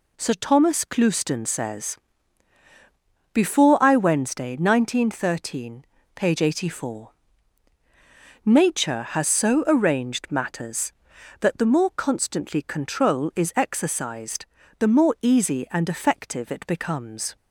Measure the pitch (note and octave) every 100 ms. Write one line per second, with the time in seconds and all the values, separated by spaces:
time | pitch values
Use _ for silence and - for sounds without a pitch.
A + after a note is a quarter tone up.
0 | _ _ - A3 - C#4+ E4 D#4 - -
1 | A#3 E3+ - B2+ A2+ - A2 G#2+ - -
2 | _ _ _ _ _ _ _ - _ _
3 | _ _ _ A#3 F#3+ - C#4+ D4 C4+ C4+
4 | F#3 D3+ C3 - B2 C3 F3+ A#3 A3+ B3
5 | A#3 - F#3 E3+ - C#3+ A#2 A#2+ _ _
6 | _ - F3+ E3 D#3 - E3+ - B2+ A2
7 | A2 _ _ _ _ _ _ _ _ _
8 | _ - - - G#3+ B3 F#4 - - A#2
9 | A2+ D#3+ D3+ - G#3+ C4+ - D4 F#3+ C#3
10 | B2 A#2+ - C#3+ B2 - A#2 A2 - _
11 | _ - - - G#3+ - A3+ D4 F#4 -
12 | - B3+ - F3 C#3+ D#3 - D#3 C3+ -
13 | F#3 C3 D3+ - E3+ - B3+ - E3 -
14 | B2 A2+ A2+ - - _ _ _ A3 A#3+
15 | D#4+ - A#3+ B3+ G3+ C3 - E3+ E3+ E3+
16 | - - - B2+ A#2 C3+ - E3+ - D3+
17 | A#2 A2 - - _